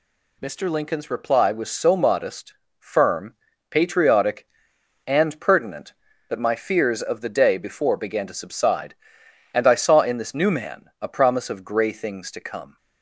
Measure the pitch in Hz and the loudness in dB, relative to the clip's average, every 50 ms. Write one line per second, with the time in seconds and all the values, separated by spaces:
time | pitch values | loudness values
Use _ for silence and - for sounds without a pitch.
0 | _ _ _ _ _ _ _ _ 131 139 - - 196 180 160 151 151 - 165 151 | _ _ _ _ _ _ _ _ -12 -12 -8 -6 -4 -4 -2 -4 -4 -4 -6 -6
1 | 147 - 127 113 - - 143 123 110 98 110 110 110 - - - - 165 190 185 | -4 -8 -8 -8 -2 2 4 4 4 4 2 -2 -8 -8 -8 2 2 2 4 4
2 | 147 117 98 87 - 98 - - - - _ _ _ _ _ _ _ - - 160 | 2 2 2 0 -4 -8 -10 -12 -20 -20 _ _ _ _ _ _ _ -2 2 4
3 | 139 110 87 80 95 113 _ _ _ _ _ _ _ _ - 151 170 175 - 180 | 4 4 2 -2 -6 -12 _ _ _ _ _ _ _ _ 0 0 0 2 0 2
4 | 165 135 117 104 98 104 104 - _ _ _ _ _ _ _ _ _ _ _ _ | 4 6 4 4 4 0 -2 -4 _ _ _ _ _ _ _ _ _ _ _ _
5 | _ - 139 147 160 156 147 _ - - 190 160 120 104 80 73 69 - _ _ | _ -2 0 0 0 0 -2 _ 2 2 2 2 0 -6 -14 -14 -18 -20 _ _
6 | _ _ _ _ _ _ 123 110 120 117 117 - - - 190 175 147 123 117 104 | _ _ _ _ _ _ -8 -2 -2 -2 -2 -2 -4 -2 0 0 2 0 -2 -4
7 | - - 120 107 117 113 104 139 131 110 95 92 85 98 - - 147 131 104 87 | -4 -6 -6 -6 -6 -6 2 2 4 4 2 0 -6 -10 -8 -4 -2 -2 -2 -2
8 | 110 95 101 104 101 90 87 - - 90 - - - 113 92 78 67 73 - _ | -4 -6 -4 -6 -6 -6 -10 -14 -14 -12 -6 -2 0 0 0 -2 -6 -14 -18 _
9 | _ _ _ _ _ - _ _ _ _ - 123 123 127 120 - - - 156 156 | _ _ _ _ _ -20 _ _ _ _ -4 2 2 2 2 2 4 4 4 4
10 | 95 - 123 120 110 - - 139 175 208 180 127 104 76 58 - _ _ _ _ | 4 2 -4 -6 -8 -8 -4 -2 -2 0 0 -2 -6 -10 -14 -16 _ _ _ _
11 | 107 - - - 135 127 127 127 - - 110 95 92 101 104 110 110 110 107 - | -12 -10 0 2 2 2 2 0 -6 -6 -10 -10 -10 -2 0 0 0 0 -2 -6
12 | - 107 98 95 92 - - - _ - - 90 73 69 _ _ _ _ _ _ | -10 -10 -10 -10 -14 -14 -16 -14 _ -12 -12 -12 -14 -14 _ _ _ _ _ _